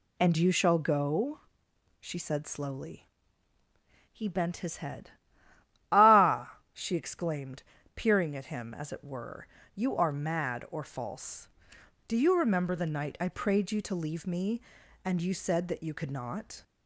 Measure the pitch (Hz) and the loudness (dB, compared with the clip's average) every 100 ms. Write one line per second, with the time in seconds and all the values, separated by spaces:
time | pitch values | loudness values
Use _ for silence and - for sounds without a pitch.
0 | _ _ 180 160 180 180 180 170 147 143 | _ _ 4 6 4 4 4 4 2 0
1 | 143 156 269 302 _ _ _ _ _ _ | 2 0 -2 -6 _ _ _ _ _ _
2 | - 175 - 151 151 - 143 135 151 165 | -10 -10 -4 -4 -4 -8 -6 -6 -10 -14
3 | _ _ _ _ _ _ _ _ _ _ | _ _ _ _ _ _ _ _ _ _
4 | _ - 214 180 175 - 170 - 147 135 | _ -8 -4 0 -2 -2 -8 -6 -10 -10
5 | - - _ _ _ _ _ _ _ 190 | -16 -20 _ _ _ _ _ _ _ 8
6 | 220 214 175 123 127 - _ - - 170 | 10 10 8 2 -4 -18 _ -14 -4 -4
7 | - - 170 147 135 131 _ - _ - | -4 -6 -4 -4 -8 -14 _ -20 _ -4
8 | 226 202 165 143 - 139 117 120 143 - | 2 2 2 -4 -8 -8 -8 -10 -10 -10
9 | 143 131 113 - - - - - 254 - | -10 -10 -10 -14 -18 -20 -18 -4 -2 2
10 | 165 143 151 165 135 120 - 156 139 - | 0 0 -2 -2 -2 -6 -8 -10 -8 -8
11 | 110 - - - - _ - - - _ | -8 -8 -14 -16 -20 _ -20 -20 -20 _
12 | - 233 302 359 269 185 180 175 165 151 | -4 2 4 4 4 2 0 -2 -2 -2
13 | 147 - 180 - 214 196 190 214 - 180 | -6 -4 -6 -2 0 0 0 -4 -4 -4
14 | 156 165 185 175 190 233 - - - - | -4 -4 -4 -4 -2 -4 -8 -20 -20 -10
15 | 190 180 175 175 - 175 175 - 156 147 | -4 -2 -2 -4 0 -2 -2 -6 -6 -6
16 | 139 135 120 170 - - _ _ | -6 -6 -6 -8 -10 -18 _ _